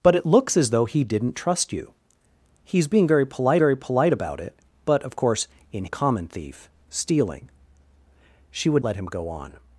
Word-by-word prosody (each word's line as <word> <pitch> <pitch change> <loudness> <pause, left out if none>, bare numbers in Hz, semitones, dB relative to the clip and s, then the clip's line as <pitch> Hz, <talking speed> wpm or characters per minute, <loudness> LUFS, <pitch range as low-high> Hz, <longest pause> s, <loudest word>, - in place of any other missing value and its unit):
"But 180 0 +8
it 175 - 0
looks 240 - +4
as 140 -9 +3
though 115 0 +3
he 145 +5 0
didn't 120 0 -3
trust 175 0 -1
you!" - - -9 0.7
"He's 175 -5 0
being 205 0 +4
very 150 -3 +4
polite 130 +5 +1
very 150 -5 +4
polite 130 +6 +1
about 95 - -3
it; - - -13 0.2
but, 145 -2 +2
of 130 -3 -11
course, 115 -4 0 0.2
in 100 -4 -8
a 90 - -10
common 120 -12 -1
thief, 75 -3 -14 0.2
stealing" 80 - -2 1.0
She 160 - -1
would 145 -3 +2
let 105 -3 -3
him 100 - -8
go 85 -1 -8
on. 80 -5 -12
130 Hz, 190 wpm, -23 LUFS, 95-155 Hz, 1.0 s, But